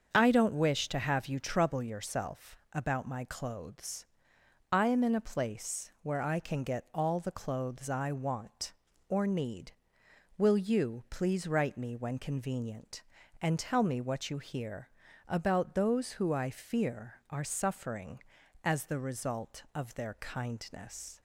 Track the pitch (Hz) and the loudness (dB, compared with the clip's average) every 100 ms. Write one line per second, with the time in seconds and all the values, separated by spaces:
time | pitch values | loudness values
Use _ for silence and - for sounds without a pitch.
0 | _ 208 240 240 220 143 156 139 - 143 | _ 6 8 8 6 4 2 2 -2 -2
1 | 131 139 131 135 - 185 165 135 120 104 | 2 0 0 -4 0 2 4 2 -4 -6
2 | - 123 98 - - - _ - 131 131 | -2 -2 -2 -8 -18 -20 _ -4 -2 -2
3 | 127 127 127 - 127 110 82 135 - - | -2 -6 -6 -6 -6 -6 -10 -10 -10 -10
4 | - _ _ _ _ _ _ 185 226 247 | -14 _ _ _ _ _ _ 2 4 4
5 | 240 226 - - 120 107 - - - _ | 4 2 0 -2 -2 -2 -8 -8 -10 _
6 | 147 143 143 165 - 147 135 123 - 160 | -4 -2 0 -2 -2 -2 0 -4 -4 0
7 | 160 175 175 - - 131 127 127 135 131 | 0 0 -2 -6 -4 -2 -2 -6 -4 -2
8 | 139 139 135 123 113 _ - - _ _ | -2 -2 -2 -4 -6 _ -10 -10 _ _
9 | _ 196 202 185 131 95 - - _ _ | _ 0 2 0 -2 -4 -12 -20 _ _
10 | _ - _ - 208 208 190 220 127 117 | _ -20 _ 4 6 6 6 4 4 -2
11 | - - 185 190 170 156 143 - 123 120 | -12 0 2 2 2 2 2 0 -6 -4
12 | 120 131 - 139 127 127 117 110 - - | -4 -4 -2 -4 -2 -2 -2 -6 -12 -16
13 | - - - - 165 160 - 254 202 127 | -16 -20 -20 -4 0 0 2 2 2 2
14 | 123 135 - 143 - 131 113 101 - - | -2 -4 -4 -6 -4 -6 -4 -8 -12 -20
15 | - - - 175 196 185 - 190 208 240 | -20 -20 -4 0 2 2 2 2 2 2
16 | 254 - 180 143 131 - - 233 175 120 | -2 -2 0 2 -2 -6 -2 0 0 -2
17 | 120 - _ 143 143 - 196 - - 110 | -12 -16 _ -6 -4 0 -2 -2 -6 -6
18 | 90 123 - - - - 170 151 - 143 | -8 -14 -18 -20 -20 -4 -2 0 -2 -4
19 | 131 123 139 113 - - - 147 120 - | -4 -4 -4 -4 -8 -14 -10 -8 -8 -8
20 | 113 101 - 131 123 117 - - 110 - | -8 -8 -8 -6 -4 -6 -10 -14 -14 -14
21 | - - | -14 -14